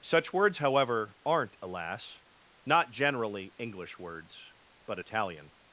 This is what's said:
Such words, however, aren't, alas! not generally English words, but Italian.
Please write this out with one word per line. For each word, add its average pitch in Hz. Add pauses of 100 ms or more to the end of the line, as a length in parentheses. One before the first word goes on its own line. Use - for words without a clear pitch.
Such -
words, 190
however, 127
aren't, 147
alas! 90 (420)
not 151
generally 113
English 98
words, 82 (320)
but 98
Italian. 90 (200)